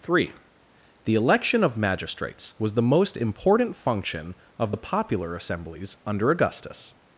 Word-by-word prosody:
Three, - - +2 0.7
The 110 - +1
election 220 - +4
of 130 -11 +2
magistrates 100 -4 -3
was 110 -1 -1
the 120 - +3
most 170 +12 +4
important 190 - +2
function 90 - -3 0.2
of 115 -3 -2
the 105 - -2
popular 100 - -3
assemblies 85 +3 -7
under 105 -1 +2
Augustus. - - -1
110 Hz, 135 wpm, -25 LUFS, -, 0.7 s, election